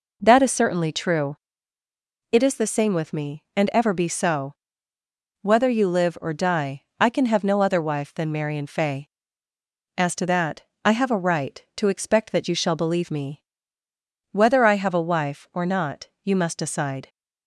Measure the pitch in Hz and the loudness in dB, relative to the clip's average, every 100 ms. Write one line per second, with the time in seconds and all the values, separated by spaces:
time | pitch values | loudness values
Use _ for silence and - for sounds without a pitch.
0 | _ _ 202 262 262 - 233 175 160 - | _ _ 6 6 6 2 0 0 -2 -4
1 | - 165 143 147 _ _ _ _ _ _ | -2 0 -2 -8 _ _ _ _ _ _
2 | _ _ _ 233 269 - 220 - 220 175 | _ _ _ 2 2 0 -2 0 0 0
3 | 156 160 143 151 _ - 202 226 226 175 | -2 -6 -6 -10 _ -2 2 2 0 0
4 | 170 - 180 151 135 - _ _ _ _ | -4 -2 -2 -2 -4 -12 _ _ _ _
5 | _ _ _ _ 196 226 254 226 190 180 | _ _ _ _ 0 2 2 2 2 2
6 | 175 - - 156 185 170 139 135 _ _ | 0 -2 -8 -2 0 0 -4 -8 _ _
7 | 233 285 247 220 196 202 196 185 156 147 | 0 2 2 2 2 2 2 0 0 -4
8 | 143 - 156 151 151 151 147 - 151 139 | -6 -6 -4 -4 -4 -6 -6 -4 -4 -4
9 | 147 _ _ _ _ _ _ _ _ - | -12 _ _ _ _ _ _ _ _ -2
10 | 180 - 180 180 160 - _ _ - 220 | -2 0 2 2 0 -6 _ _ 0 0
11 | 262 214 175 165 135 - _ - 202 190 | 0 0 0 -2 -4 -10 _ -2 -2 -2
12 | - 220 - 175 - 170 180 160 165 175 | 0 0 0 -4 -2 -4 -2 -2 -2 -2
13 | 170 151 139 143 _ _ _ _ _ _ | -4 -6 -8 -12 _ _ _ _ _ _
14 | _ _ _ 190 226 262 226 202 196 175 | _ _ _ 2 2 4 4 2 0 -2
15 | 165 170 143 143 - 175 175 190 151 - | 0 -2 -2 -8 -10 -6 -2 -2 -4 -6
16 | - _ - 190 165 - 156 - 143 135 | -18 _ -2 0 0 -4 -6 -4 -6 -6
17 | - _ _ _ | -12 _ _ _